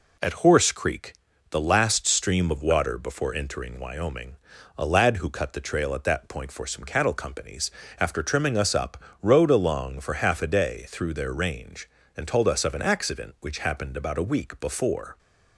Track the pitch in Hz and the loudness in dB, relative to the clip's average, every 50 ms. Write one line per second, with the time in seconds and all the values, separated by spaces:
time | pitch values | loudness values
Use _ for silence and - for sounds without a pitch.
0 | _ _ _ _ - 104 - - - 170 175 147 - - - - - - 64 - | _ _ _ _ -4 -4 -2 6 8 10 10 10 8 4 -2 -2 -4 -4 -4 -4
1 | - - - _ _ _ _ _ _ _ - 78 78 82 92 107 113 110 - - | -12 -18 -20 _ _ _ _ _ _ _ -2 0 4 4 4 4 6 4 2 0
2 | - - - - - 101 92 90 90 82 78 69 73 80 80 78 69 60 60 55 | 0 0 0 0 2 2 2 4 4 2 0 0 2 2 4 4 2 0 -4 -6
3 | - 64 - - 76 65 69 78 71 67 - - 64 60 60 62 64 62 64 76 | -8 -10 -6 -4 -4 -4 -2 -4 -6 -6 -8 -10 -10 -10 -10 -12 -12 -10 -6 -6
4 | 85 80 64 60 60 65 65 _ _ _ - - - - _ - 73 76 87 95 | -6 -6 -6 -8 -12 -14 -18 _ _ _ -20 -20 -20 -16 _ -4 -2 2 4 4
5 | 113 123 113 90 82 78 - - - - - - - - - 76 73 69 67 67 | 4 4 2 0 -4 -6 -4 -4 -6 -6 -6 -10 -6 -4 -2 -2 -2 -2 -4 -2
6 | - - 78 - - _ - 78 67 69 - - 60 - - - 67 - - 135 | 0 0 -2 -2 -4 _ -10 -10 -10 -10 -10 -10 -8 -8 -8 -10 -10 -4 -2 0
7 | 147 110 - - - 65 65 - - - 50 - - - - - - - - - | 0 0 0 -2 -10 -10 -12 -12 -14 -14 -8 -8 -8 -8 -8 -14 -20 -20 -4 -2
8 | 90 87 - 82 80 - - 143 151 147 120 104 104 - - 71 64 - - - | -2 -2 -2 -4 -2 0 0 0 0 2 2 2 2 2 2 0 -2 -2 -10 -18
9 | - - - _ - 104 127 156 170 147 139 104 92 82 76 67 65 65 67 67 | -20 -20 -16 _ 4 6 8 8 8 6 6 4 4 2 0 0 -4 -6 -8 -8
10 | - - 71 - - 95 90 - - 76 90 101 87 64 58 57 - - - - | -6 -6 -4 0 0 0 0 0 -2 2 2 2 2 0 -4 -10 -14 -14 -6 -4
11 | 90 82 78 76 67 65 65 71 90 90 69 58 50 50 50 - - _ _ _ | -4 -4 -2 -4 -4 -4 -2 -2 -2 -2 -4 -6 -12 -16 -16 -18 -18 _ _ _
12 | _ _ _ - 78 - - 120 113 98 71 - - - - 78 - 180 202 196 | _ _ _ -12 -6 0 2 4 4 4 2 2 0 -2 -2 0 0 0 0 0
13 | - - - - 57 53 - _ - 73 71 - - 80 73 - 65 67 67 71 | -2 -6 -6 -8 -10 -14 -14 _ -10 -10 -8 -4 -4 -4 -4 -4 -8 -8 -8 -6
14 | 71 78 73 - 87 107 147 135 - - - - - - - - 131 113 - - | -6 -4 -2 -2 -2 -2 -2 -4 -4 -6 -10 -6 -6 -6 -4 -2 -2 -2 -2 -2
15 | - - - _ _ _ _ _ _ _ _ | -6 -12 -16 _ _ _ _ _ _ _ _